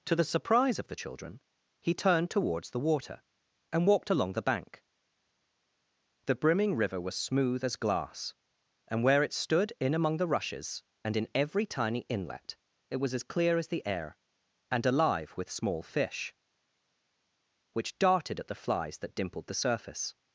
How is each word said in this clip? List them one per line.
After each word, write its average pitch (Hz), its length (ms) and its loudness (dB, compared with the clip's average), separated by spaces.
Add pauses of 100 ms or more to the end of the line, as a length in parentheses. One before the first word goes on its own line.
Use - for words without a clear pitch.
To 170 100 2
the 165 80 2
surprise 226 560 2
of - 80 -8
the - 80 -8
children, 78 460 -10 (400)
he 170 140 0
turned 175 380 2
towards 92 400 0
the 127 80 -2
water, 143 420 -2 (500)
and 170 160 2
walked 202 260 4
along 101 220 2
the 107 140 -2
bank. 107 360 -4 (1400)
The 131 80 2
brimming 180 400 2
river 98 260 0
was 90 140 -4
smooth 131 500 0
as 123 120 -4
glass; 92 580 -2 (520)
and 113 160 -2
where 139 200 4
it - 100 -4
stood 196 480 0
in 135 140 2
among 160 240 2
the 180 80 0
rushes, 95 560 -4 (200)
and 110 140 0
in 110 160 0
every 151 320 0
tiny 120 440 -2
inlet, 87 480 -6 (340)
it 135 60 -4
was 127 180 -2
as 123 80 -4
clear 170 340 0
as 165 120 -2
the 170 180 -4
air, 85 320 -4 (520)
and 120 140 0
alive 127 500 2
with 92 140 -6
small 90 320 -2
fish, - 540 -4 (1400)
which - 280 -6
darted 113 400 2
at - 80 -12
the - 120 -8
flies 85 380 -2
that - 160 -10
dimpled 90 320 -4
the - 160 -4
surface. - 540 -4 (180)